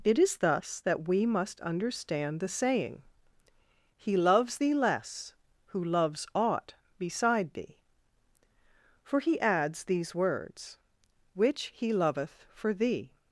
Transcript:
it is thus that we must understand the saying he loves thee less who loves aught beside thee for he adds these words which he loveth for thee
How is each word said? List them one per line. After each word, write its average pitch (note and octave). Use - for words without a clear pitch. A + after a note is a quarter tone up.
it A3
is F#4
thus -
that D#3+
we F#3+
must G#3
understand E3
the F#3+
saying A#3+
he G3+
loves F#3+
thee C#4+
less A3
who F#3
loves E3
aught G#3+
beside G3
thee -
for C#4
he E4
adds D#3+
these F3
words -
which A#3
he A3+
loveth D#3
for G#3+
thee F#3